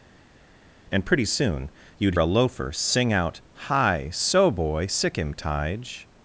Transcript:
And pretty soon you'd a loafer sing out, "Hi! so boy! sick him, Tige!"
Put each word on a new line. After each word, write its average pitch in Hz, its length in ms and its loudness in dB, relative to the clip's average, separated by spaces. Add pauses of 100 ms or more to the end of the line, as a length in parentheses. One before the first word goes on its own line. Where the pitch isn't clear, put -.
(880)
And 98 140 0
pretty 151 200 2
soon 76 460 -2 (280)
you'd 98 200 2
a 80 60 6
loafer 92 460 0
sing 123 420 0
out, 87 280 -2 (260)
"Hi! 98 460 0
so 180 400 4
boy! 80 340 -2
sick - 320 -2
him, 73 140 -2
Tige!" 78 760 -6 (180)